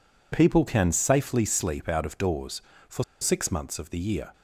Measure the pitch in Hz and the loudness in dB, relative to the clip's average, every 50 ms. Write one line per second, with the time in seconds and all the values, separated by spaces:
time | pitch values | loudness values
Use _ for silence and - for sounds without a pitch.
0 | _ _ _ _ _ _ - - 156 175 - 170 147 - - 110 90 87 82 - | _ _ _ _ _ _ 4 4 4 6 6 4 2 4 2 2 4 4 2 0
1 | - - 135 143 139 - - 123 107 - - - - 92 73 71 - - 82 80 | 2 2 2 2 2 0 0 0 0 0 -2 -2 -2 -2 -4 -4 -4 -2 -2 -2
2 | 78 78 - _ 98 92 82 69 67 67 - - _ _ - - - _ - - | -2 -4 -4 _ -2 0 0 -2 -6 -10 -12 -12 _ _ -20 -20 -20 _ -6 -6
3 | 123 _ _ _ - - 185 180 - - - 80 71 - - - 80 - - 87 | -6 _ _ _ -2 -2 -2 -2 -2 -4 -4 -4 -6 -8 -10 -12 -10 -8 -6 -4
4 | 87 107 107 80 64 - - _ | -2 -2 -2 -4 -4 -8 -16 _